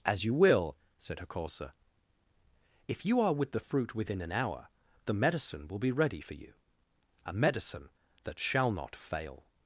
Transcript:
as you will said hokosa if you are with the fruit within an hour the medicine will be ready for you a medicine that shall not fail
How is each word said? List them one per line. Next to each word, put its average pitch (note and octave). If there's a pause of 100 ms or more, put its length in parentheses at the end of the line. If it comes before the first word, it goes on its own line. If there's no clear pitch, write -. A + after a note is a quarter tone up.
as G2
you A2
will C3 (200)
said -
hokosa D#2+ (1120)
if -
you A#3+
are G3
with C#3+
the B2+
fruit B2+
within G#2
an E2+
hour G2+ (360)
the A#2
medicine G#2
will G2
be B2
ready C3
for -
you D2 (720)
a -
medicine F#2 (340)
that -
shall C3
not E2
fail D#2 (180)